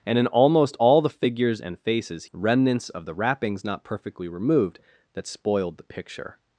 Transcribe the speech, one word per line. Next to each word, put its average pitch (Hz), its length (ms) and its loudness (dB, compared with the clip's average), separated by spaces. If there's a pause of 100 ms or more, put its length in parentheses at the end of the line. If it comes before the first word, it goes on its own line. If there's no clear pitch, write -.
And 113 120 -2
in 120 100 2
almost 143 500 4
all 131 240 6
the 151 80 0
figures 120 520 -2
and 87 180 -10
faces 110 540 -4
remnants 123 560 2
of 85 160 -12
the 80 80 -10
wrappings 104 500 -2
not - 200 -6
perfectly 101 440 -10
removed 98 520 0 (340)
that - 140 -10
spoiled 95 500 -4
the - 60 -20
picture. - 540 -14 (220)